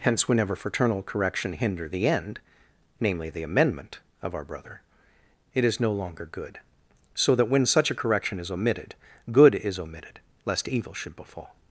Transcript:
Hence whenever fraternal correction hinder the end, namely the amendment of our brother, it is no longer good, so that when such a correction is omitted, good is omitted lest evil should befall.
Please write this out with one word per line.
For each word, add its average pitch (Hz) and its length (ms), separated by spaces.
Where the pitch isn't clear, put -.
Hence 117 260
whenever 107 280
fraternal 107 480
correction 95 500
hinder 85 340
the 92 200
end, 104 320
namely 87 300
the 76 140
amendment 87 560
of 90 120
our 78 100
brother, 73 380
it 131 100
is 117 160
no 113 120
longer 87 400
good, - 280
so - 220
that 117 140
when 135 160
such - 260
a 135 40
correction 104 440
is 87 100
omitted, 95 460
good 131 240
is 95 220
omitted 80 420
lest 95 220
evil 123 260
should - 220
befall. - 400